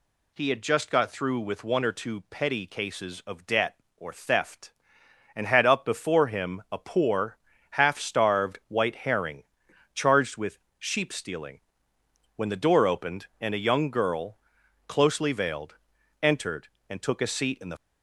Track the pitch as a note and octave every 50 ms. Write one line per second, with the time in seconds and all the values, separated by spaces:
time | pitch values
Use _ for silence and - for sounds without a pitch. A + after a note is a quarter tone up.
0 | _ _ _ _ _ _ _ - D3 C#3 C3 A#2 A2 - D3+ D3+ - - - B2+
1 | A2+ G2 - - C#3 C3 C3 B2 A2 G2+ G2+ - - A2 B2 B2+ B2+ A#2 G#2+ -
2 | - A#2 A2 G#2 - _ - - D3 D3 C3+ A2 F#2+ - - A2 G#2 G2 - -
3 | G2 F2+ F2 - _ G#2 G2 D#2+ F2 - A2+ A2 F#2+ D#2+ _ _ _ _ _ _
4 | E2+ E2+ - - - - B2+ G2+ E2 - - _ - - _ _ _ _ _ _
5 | _ _ _ _ _ _ _ A2 G#2 G2+ B2+ B2+ A#2 B2 C3+ C3+ - B2 A2 -
6 | - D#3 D#3+ E3 D3 A#2+ G#2+ G2+ F#2 F2+ F#2 G2 - _ G2+ - _ - - F#3
7 | D#3+ A#2+ G#2 F#2+ G2+ A2+ - _ _ _ _ _ _ _ - - C#3+ C#3+ C#3 -
8 | - - - B2+ A2+ G#2+ G2+ G2 G2 F#2+ F#2+ - _ _ G#2+ A2 A2+ A#2+ A2+ -
9 | - C3+ B2 G#2 F2 D#2+ D2 C#2 _ _ _ _ _ _ _ _ _ _ _ -
10 | - C#3 C3+ C#3 C3 - - - G#2+ G2 - _ _ _ _ _ - - - A3
11 | F#3 - - - - G2+ F2+ D#2+ D2+ C#2+ C#2 - _ _ _ _ _ _ _ _
12 | _ _ _ _ _ _ _ - A2 G#2 G2+ F#2 A2+ D#3+ F3+ D#3+ A2 F#2+ F2+ E2+
13 | - F2 F2 F#2+ - _ _ _ A2+ G#2+ G#2 G#2 G#2 A2+ A#2+ C#3+ D#3 C#3+ A#2 B2
14 | G#2 F#2 E2+ D#2+ E2 G#2+ G#2+ _ _ _ _ _ _ _ _ _ _ - - C#3+
15 | C#3+ D3+ - - D#3 D3 C3+ G#2 F#2+ E2+ D#2 D2 D2+ - - _ _ _ _ _
16 | _ _ _ _ - D3+ D3+ C#3 - F#2 D#2+ C#2+ - - _ _ _ _ G2 F#2+
17 | - - B2 - B2+ A2+ - - C#3+ C3 C3 _ F#2+ F#2 D#2+ - _ _ _ _